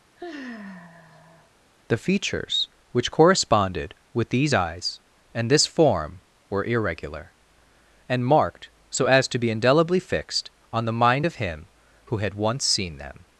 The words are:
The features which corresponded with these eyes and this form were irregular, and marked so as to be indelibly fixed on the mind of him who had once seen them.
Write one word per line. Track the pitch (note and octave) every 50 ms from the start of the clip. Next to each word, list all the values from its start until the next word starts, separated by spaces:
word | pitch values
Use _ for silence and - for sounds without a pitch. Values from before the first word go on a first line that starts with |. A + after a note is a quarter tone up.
| _ _ _ _ F4 F4 D#4 C#4+ C4 B3 A3+ G#3+ G3+ G3 F#3 F3+ F3 E3+ E3+ E3+ E3 - - - - - - _ _ _ _ _ _ _ _ _ _ _
The | A#2 A2+
features | - - F#3+ G3+ - - - - - - - - - _ _ _ _ _
which | - B2 A#2+ -
corresponded | - - D#3 F3+ F#3+ - - _ A2+ G#2+ G2 F#2+ F2+ D#2+ C#2+ - - _ _ _ _
with | A#2+ A2 _
these | - B2 C#3+ D3+
eyes | C3 G2 F2+ E2 E2 F2+ - - - - _ _ _ _ _ _ _
and | A2+ A2+ A2+
this | C#3 D3+ -
form | - - - D#3+ C#3 G#2 E2 D2+ D2+ E2 F#2+ _ _ _ _ _ _
were | G2+ G2 G2
irregular, | G2+ A#2+ A#2 G#2+ F2+ E2 - - D2 D#2 D2+ - - _ _ _ _ _ _ _ _ _ _ _ _ _ _ _ -
and | B2+ B2 B2
marked | B2 D3 D3+ G#2 F2 - - - - _ _ _ _
so | - - C#3
as | - C3 C3+ B2 -
to | - B2
be | A#2 A2+
indelibly | A2 A2 A2+ B2 C#3 D#3+ E3 D#3+ F3+ F#3
fixed | - - G2 D#2+ - - - - - - _ _ _ _
on | - A#2 A#2
the | A2
mind | A2+ A#2 A#2+ A#2+ B2 C#3 D#3
of | E3+ -
him | - A#2 F2 D#2+ D#2 E2+ _ _ _ _ _ _ _ _
who | - A#2+ G2
had | G#2+ G2 G2
once | G#2 G#2 G#2+ A#2+ C3+ -
seen | - - - G2 F2 D#2
them. | C#2 C#2+ C2+ - - - _ _